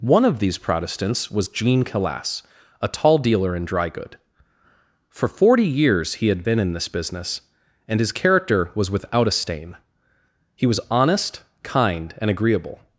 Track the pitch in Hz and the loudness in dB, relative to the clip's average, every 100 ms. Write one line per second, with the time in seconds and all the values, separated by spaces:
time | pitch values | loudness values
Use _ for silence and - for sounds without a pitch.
0 | 117 185 254 120 98 - - 82 85 - | 4 4 4 2 -2 -2 -2 -2 -2 -4
1 | 98 98 - 104 98 - 113 127 123 107 | -4 -4 -4 -4 -4 -2 2 2 0 -2
2 | 92 65 - - _ _ _ _ 107 - | -4 -4 -10 -12 _ _ _ _ -8 2
3 | 151 156 120 104 92 90 85 90 87 - | 4 4 4 2 0 -2 -4 -2 -4 -6
4 | - - _ _ _ _ _ _ _ _ | -14 -18 _ _ _ _ _ _ _ _
5 | _ - - - 202 247 202 135 151 90 | _ -4 -4 4 4 6 2 2 2 2
6 | 78 - 107 90 98 113 92 85 - 87 | 0 -2 0 0 0 0 0 -4 -6 -6
7 | 82 90 87 - _ _ _ _ - 110 | -6 -10 -10 -12 _ _ _ _ -4 -2
8 | 113 - - 147 - 101 85 107 92 98 | -2 0 2 2 2 0 0 -2 -2 -4
9 | - 120 110 - - 80 82 - _ _ | -2 0 0 -2 -6 -8 -12 -18 _ _
10 | _ _ _ _ _ _ 127 107 - 117 | _ _ _ _ _ _ 0 0 0 2
11 | 139 202 - - _ _ - 139 110 85 | 2 0 -4 -12 _ _ -4 0 2 0
12 | 82 - 107 95 113 101 78 - _ | -8 -4 -2 0 0 0 -4 -16 _